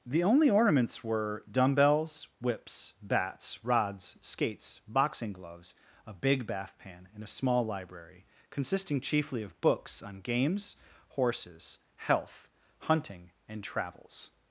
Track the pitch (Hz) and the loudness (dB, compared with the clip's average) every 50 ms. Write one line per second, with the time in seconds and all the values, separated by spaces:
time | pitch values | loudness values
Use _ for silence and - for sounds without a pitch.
0 | _ 120 127 160 175 190 240 294 320 269 202 208 233 220 160 131 120 - - - | _ 0 2 2 4 6 6 6 6 6 6 6 6 6 6 4 4 2 -2 -8
1 | - 113 113 110 107 107 104 104 - - 101 127 127 139 139 139 143 147 147 151 | -2 0 0 0 0 -2 -4 -6 -8 -2 2 4 4 6 6 6 6 6 6 4
2 | 160 156 - - - - _ _ 120 123 113 - _ - - - - - - _ | 0 -4 -8 -12 -14 -14 _ _ -2 -2 -2 -2 _ -10 -10 -10 -10 -12 -14 _
3 | 104 98 127 107 92 95 - - - - - - 101 117 123 117 107 101 101 95 | -4 0 2 2 2 0 -6 -8 -8 -8 -8 -6 0 2 2 4 2 0 -4 -8
4 | - - - - - - - - 151 117 - - - - - - _ 101 110 131 | -10 -12 -12 -10 -10 -10 -4 -2 -2 -2 -2 -6 -10 -12 -12 -12 _ 0 2 2
5 | 143 151 - - 117 107 92 90 92 85 85 85 90 - - _ _ _ _ - | 2 2 0 -4 -6 -6 -6 -8 -10 -14 -14 -14 -16 -18 -18 _ _ _ _ -18
6 | _ 113 101 87 110 135 143 131 117 104 104 95 98 - _ _ - 98 87 90 | _ -14 -10 0 2 2 2 2 0 -4 -4 -6 -6 -10 _ _ -18 -16 -16 -16
7 | 92 95 110 107 107 - - - 139 131 123 123 117 110 104 95 92 90 90 87 | -20 -16 -14 -12 -12 -10 -6 -2 2 2 4 2 2 0 -2 -6 -6 -10 -14 -16
8 | 85 82 90 90 _ _ _ _ _ _ - 143 135 - 190 190 - - 151 131 | -16 -18 -20 -20 _ _ _ _ _ _ -6 -6 -2 -2 -2 -4 -2 -2 -2 -2
9 | - - 151 151 147 - 135 117 107 95 - _ - 160 120 - - - - - | 0 0 0 0 0 0 -4 -6 -6 -6 -8 _ 2 2 2 2 -2 -10 -12 -10
10 | - 104 98 95 - - 120 123 131 151 190 202 196 - - - - - - - | -10 -12 -12 -10 -6 -2 0 2 2 2 0 -2 -6 -8 -14 -14 -20 -20 -20 -20
11 | _ _ - - 127 120 113 - - 92 82 82 - - - - _ _ _ - | _ _ -2 2 2 2 2 -2 -10 -12 -14 -14 -12 -12 -14 -16 _ _ _ -12
12 | - - 139 107 80 - - - - _ _ _ _ _ _ _ - - 160 160 | 0 2 2 2 2 -6 -18 -20 -20 _ _ _ _ _ _ _ 0 0 0 0
13 | - - 98 87 87 92 _ _ _ - 107 107 98 - - - 92 90 - - | 0 -6 -12 -14 -16 -20 _ _ _ -12 -10 -10 -10 -6 -4 -4 -4 -4 -8 -16
14 | - - - - - - _ _ _ _ | -20 -16 -16 -16 -16 -18 _ _ _ _